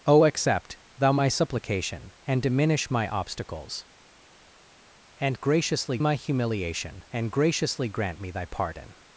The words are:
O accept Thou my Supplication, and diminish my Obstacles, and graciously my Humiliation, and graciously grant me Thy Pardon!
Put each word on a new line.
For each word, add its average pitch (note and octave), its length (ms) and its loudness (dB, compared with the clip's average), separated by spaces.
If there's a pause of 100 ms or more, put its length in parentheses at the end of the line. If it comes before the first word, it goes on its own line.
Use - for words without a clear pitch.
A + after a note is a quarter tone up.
O D3+ 180 8
accept - 540 0 (180)
Thou C3+ 140 4
my C#3 160 4
Supplication, A2 840 -2 (140)
and C3 160 0
diminish C#3 480 2
my A2+ 180 0
Obstacles, - 800 -6 (1300)
and C3+ 220 -2
graciously D3 560 0
my D3+ 180 2
Humiliation, G#2 960 -2
and A2+ 200 -4
graciously D3 560 0
grant F#2+ 320 -4
me F#2+ 100 -8
Thy F2+ 160 -6
Pardon! - 480 -6 (240)